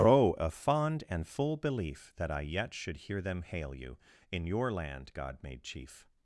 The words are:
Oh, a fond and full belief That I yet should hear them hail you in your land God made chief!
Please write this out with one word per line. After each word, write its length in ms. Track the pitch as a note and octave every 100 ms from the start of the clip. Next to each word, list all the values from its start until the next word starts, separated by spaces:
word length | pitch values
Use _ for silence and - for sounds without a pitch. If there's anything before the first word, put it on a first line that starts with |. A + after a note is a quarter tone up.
Oh, 280 | A2 C#3 G#2+ -
a 100 | D#2+
fond 540 | - - D3+ D#3 D#3 -
and 180 | E2+ D#2+
full 300 | - C#3+ D3+
belief 540 | D3+ B2+ E2 C#2 -
That 160 | - E2
I 100 | D2
yet 320 | D2 E2+ A#2+
should 240 | - - D2
hear 240 | - G2+
them 220 | F#2 F2+
hail 320 | F2 F2+ C#2+
you 240 | C2+ B1+ B1 - - _
in 160 | F#2 E2+
your 240 | G#2 B2+
land 400 | F#2+ D#2 C2+ C2+
God 240 | - C2+ C2+
made 180 | C#2+ B1
chief! 460 | - C2 B1 - - _